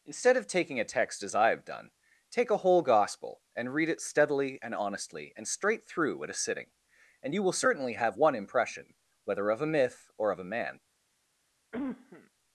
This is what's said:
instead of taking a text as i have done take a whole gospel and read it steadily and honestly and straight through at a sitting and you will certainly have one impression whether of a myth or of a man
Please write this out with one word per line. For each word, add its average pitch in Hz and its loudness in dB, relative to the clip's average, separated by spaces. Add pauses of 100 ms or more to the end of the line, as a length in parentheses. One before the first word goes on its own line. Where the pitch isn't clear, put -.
instead 247 2
of 233 -2
taking 151 -2
a 104 0
text - -2
as 98 -8
i 107 6
have 78 0
done 57 -14 (400)
take 233 0
a 208 2
whole 180 6
gospel 104 2 (140)
and 123 -6
read 160 0
it 156 -4
steadily 139 0
and 113 -10
honestly 95 -6
and 110 -10
straight - -2
through 104 -2
at 80 -8
a - -10
sitting - -6 (500)
and 143 -6
you 208 0
will 185 4
certainly 151 0
have 104 0
one 143 6
impression 107 -4 (300)
whether 101 0
of 110 0
a 151 -2
myth 139 0
or 107 2
of 87 -4
a 92 -12
man 90 -6 (1800)